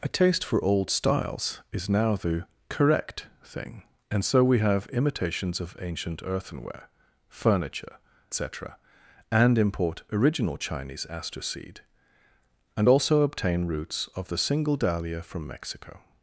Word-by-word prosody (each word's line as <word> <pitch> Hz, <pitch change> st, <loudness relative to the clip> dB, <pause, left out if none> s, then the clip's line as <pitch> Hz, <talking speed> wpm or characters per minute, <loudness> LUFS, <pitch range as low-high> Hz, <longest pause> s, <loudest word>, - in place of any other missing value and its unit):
A -, -, -2 dB
taste 185 Hz, -2 st, +4 dB
for 115 Hz, -3 st, 0 dB
old 95 Hz, 0 st, +2 dB
styles -, -, 0 dB
is 90 Hz, -, -5 dB
now 105 Hz, +2 st, +3 dB
the 85 Hz, -3 st, -3 dB, 0.2 s
"correct -, -, +1 dB, 0.2 s
thing," -, -, -11 dB, 0.3 s
and 100 Hz, -2 st, 0 dB
so 130 Hz, +5 st, +6 dB
we 125 Hz, -1 st, +5 dB
have 100 Hz, -3 st, +1 dB
imitations 95 Hz, -, -1 dB
of 90 Hz, +2 st, -10 dB
ancient 85 Hz, -2 st, -6 dB
earthenware, 95 Hz, 0 st, -7 dB, 0.4 s
furniture, -, -, -1 dB, 0.4 s
cetera, -, -, -6 dB, 0.5 s
and 120 Hz, +1 st, +6 dB
import 95 Hz, -5 st, 0 dB
original 115 Hz, -, +2 dB
Chinese 65 Hz, 0 st, -6 dB
Aster -, -, -8 dB
seed, -, -, -7 dB, 0.9 s
and 105 Hz, +3 st, +4 dB
also 145 Hz, +3 st, +6 dB
obtain 90 Hz, -11 st, 0 dB
roots 75 Hz, -1 st, -3 dB
of 95 Hz, -1 st, -7 dB
the 85 Hz, -, -4 dB
single 150 Hz, 0 st, +1 dB
Dahlia 85 Hz, -3 st, -2 dB
from 85 Hz, -2 st, -9 dB
Mexico. -, -, -11 dB
100 Hz, 135 wpm, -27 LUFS, 85-125 Hz, 0.9 s, so